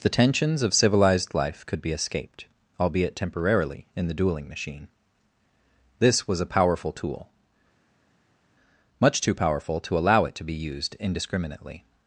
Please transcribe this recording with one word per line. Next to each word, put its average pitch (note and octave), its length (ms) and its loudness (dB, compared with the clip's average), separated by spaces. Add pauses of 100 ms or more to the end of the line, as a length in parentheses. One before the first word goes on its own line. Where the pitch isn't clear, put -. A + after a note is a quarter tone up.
The G#2+ 80 2
tensions C#3 540 2
of G#2 100 0
civilized G2 640 4
life D2+ 320 -2
could F2 120 -4
be D#2+ 120 -6
escaped, - 560 -8 (320)
albeit F2+ 360 0
temporarily, E2+ 720 -2 (100)
in F2+ 120 -2
the D#2+ 80 -4
dueling D#2+ 320 -2
machine. D2 400 -12 (1120)
This A#2+ 280 4
was F2 140 -2
a F2 120 -4
powerful F2 380 2
tool, - 380 -10 (1700)
much C3 220 4
too G#2 140 0
powerful D#2 480 0
to F2+ 160 -2
allow G2 260 4
it C#2 120 -6
to - 80 -12
be D#2+ 100 -4
used D2+ 400 -8
indiscriminately. F2 920 -6 (220)